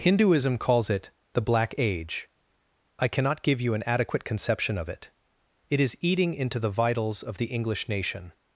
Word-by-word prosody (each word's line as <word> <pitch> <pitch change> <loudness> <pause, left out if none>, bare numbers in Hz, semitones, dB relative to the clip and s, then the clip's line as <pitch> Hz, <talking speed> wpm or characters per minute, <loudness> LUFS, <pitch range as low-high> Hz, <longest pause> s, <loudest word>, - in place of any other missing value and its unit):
Hinduism 175 - +5
calls 120 -2 +3
it 100 -2 -2 0.2
the 120 - +1
Black 115 0 +1
Age. 95 - -2 0.7
I - - +2
cannot 135 +3 0
give 140 -4 +2
you 120 -2 +1
an 105 - -3
adequate 120 0 0
conception 110 -4 0
of - - -6
it. - - -11 0.6
It 140 - +2
is 135 -4 +3
eating 175 -1 +2
into 130 -4 -3
the 110 -2 -1
vitals 115 -1 0
of 105 - -8
the 120 - -1
English 115 -3 -3
nation. 95 -4 -4
120 Hz, 175 wpm, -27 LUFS, 110-135 Hz, 0.7 s, Hinduism